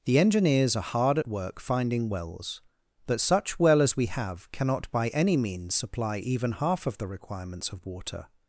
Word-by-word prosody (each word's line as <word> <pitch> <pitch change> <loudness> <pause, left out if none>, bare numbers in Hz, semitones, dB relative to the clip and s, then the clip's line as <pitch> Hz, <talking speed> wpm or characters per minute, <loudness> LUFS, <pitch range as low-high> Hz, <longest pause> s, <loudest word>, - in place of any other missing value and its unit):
The 125 +2 +4
Engineers 150 - +5
are 110 - -1
hard 125 - +1
at 155 - 0
work 100 -4 -6
finding 120 -3 -1
wells, 85 -2 -7 0.4
but 120 -2 -1
such 190 +1 +2
well 155 -3 +7
as 135 - +3
we 125 -2 +1
have 100 -10 -7
cannot 135 -1 -2
by 115 -1 0
any 160 +6 +2
means 90 -7 -2
supply 110 -3 -2
even 125 +2 -2
half 165 +7 -1
of 120 -7 -3
the 105 - -5
requirements 90 -2 -8
of 95 -3 -14
water. 90 -1 -9
120 Hz, 185 wpm, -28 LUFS, 100-140 Hz, 0.4 s, well